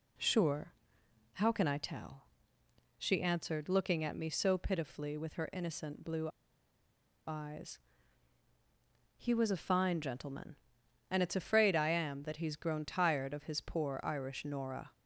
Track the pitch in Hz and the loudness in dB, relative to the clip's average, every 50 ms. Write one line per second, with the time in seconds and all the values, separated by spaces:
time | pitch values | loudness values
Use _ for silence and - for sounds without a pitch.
0 | _ _ _ - - - - 233 180 151 143 147 147 - - _ _ _ _ _ | _ _ _ -4 -2 2 4 6 6 6 4 0 -4 -10 -14 _ _ _ _ _
1 | _ _ _ _ _ _ _ - 202 226 226 - 175 147 143 147 - - 156 117 | _ _ _ _ _ _ _ 0 2 2 4 4 2 2 2 0 -4 -6 -6 -8
2 | 92 - 139 139 - _ _ _ _ _ _ _ _ _ _ - _ _ _ _ | -8 -10 -14 -16 -20 _ _ _ _ _ _ _ _ _ _ -20 _ _ _ _
3 | - - 196 170 180 180 175 165 - - 165 151 147 - 185 190 185 - 175 160 | 0 0 2 2 2 0 0 0 0 -2 -4 -4 0 2 2 2 4 2 0 0
4 | 156 151 - - 160 160 - - - 190 185 180 - - 196 165 156 - - - | 0 -2 -2 -2 -4 -4 -2 0 2 2 2 2 0 -2 -2 -2 -2 -6 -6 -6
5 | 147 147 147 151 156 156 - - 160 - - 185 175 170 156 - - 147 143 - | -4 -4 -4 -4 -6 -6 -4 -4 -4 -4 -4 -4 -4 -4 -4 -4 -6 -6 -8 -6
6 | 165 165 160 160 160 156 - _ _ _ _ _ _ _ _ _ _ _ _ _ | -6 -4 -2 -2 -2 -4 -6 _ _ _ _ _ _ _ _ _ _ _ _ _
7 | _ _ _ _ _ - 156 151 151 147 151 156 151 - - - _ _ _ _ | _ _ _ _ _ -8 -6 -6 -6 -8 -8 -10 -10 -12 -14 -16 _ _ _ _
8 | _ _ _ _ _ _ _ _ _ _ _ _ _ _ _ _ _ _ _ _ | _ _ _ _ _ _ _ _ _ _ _ _ _ _ _ _ _ _ _ _
9 | _ _ _ _ - 240 240 226 233 208 196 170 - - 185 180 185 185 175 165 | _ _ _ _ 0 0 4 4 4 2 2 -2 2 2 4 4 4 4 2 0
10 | 151 143 120 131 - 143 135 135 - - 135 - _ _ _ _ _ _ _ _ | 0 -4 -4 -4 -6 -8 -8 -8 -10 -12 -14 -18 _ _ _ _ _ _ _ _
11 | _ _ 180 190 180 175 - 190 - - - 220 220 202 170 156 151 156 165 170 | _ _ 2 2 2 2 0 -4 -2 4 6 6 6 6 4 4 2 2 2 2
12 | 160 147 139 143 143 151 151 - 165 156 147 - - 165 156 151 151 - - 190 | 0 0 -4 -4 -6 -8 -6 -4 -4 -4 -4 -2 -2 -2 -2 -2 -4 -4 0 2
13 | 180 165 156 135 135 139 147 147 - - 151 - - - - 165 156 139 135 - | 4 4 4 2 0 -2 -4 -6 -6 -4 -6 -6 -6 -4 -2 -2 0 0 -2 -2
14 | - - 151 143 131 135 135 - - 147 143 139 135 131 131 123 - - _ _ | -2 -2 -2 -2 -4 -4 -6 -6 -4 -4 -4 -2 -4 -4 -6 -8 -8 -10 _ _
15 | _ | _